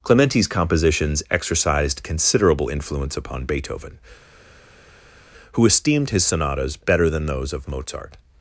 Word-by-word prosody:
Clementi's 125 Hz, -3 st, +4 dB
compositions 80 Hz, -3 st, 0 dB
exercised 75 Hz, -1 st, 0 dB
considerable 80 Hz, 0 st, +2 dB
influence 70 Hz, -1 st, -6 dB
upon 65 Hz, -, -9 dB
Beethoven, -, -, -7 dB, 1.5 s
who 115 Hz, -, +3 dB
esteemed 145 Hz, +6 st, +3 dB
his 95 Hz, -4 st, +3 dB
sonatas 70 Hz, -4 st, -1 dB
better 85 Hz, -1 st, +2 dB
than 80 Hz, -1 st, -4 dB
those 70 Hz, -2 st, -5 dB
of 70 Hz, -1 st, -9 dB
Mozart. 65 Hz, -2 st, -10 dB
80 Hz, 115 wpm, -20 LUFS, 70-90 Hz, 1.5 s, Clementi's